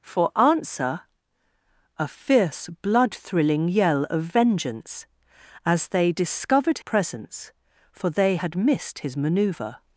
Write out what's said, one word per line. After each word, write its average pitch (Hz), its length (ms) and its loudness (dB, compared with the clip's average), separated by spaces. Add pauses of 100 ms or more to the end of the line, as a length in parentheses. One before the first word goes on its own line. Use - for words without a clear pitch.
For - 340 -2
answer, 185 640 0 (960)
a 147 100 -2
fierce, - 640 0 (120)
blood 233 320 2
thrilling 156 560 0
yell 175 360 2
of 160 180 -2
vengeance, 170 800 -2 (600)
as 170 240 0
they 175 220 2
discovered 269 680 0
presence, - 760 -6 (380)
for - 180 -4
they 190 280 2
had 170 220 -4
missed 240 440 -2
his 131 160 -6
manoeuvre. 160 640 -2 (160)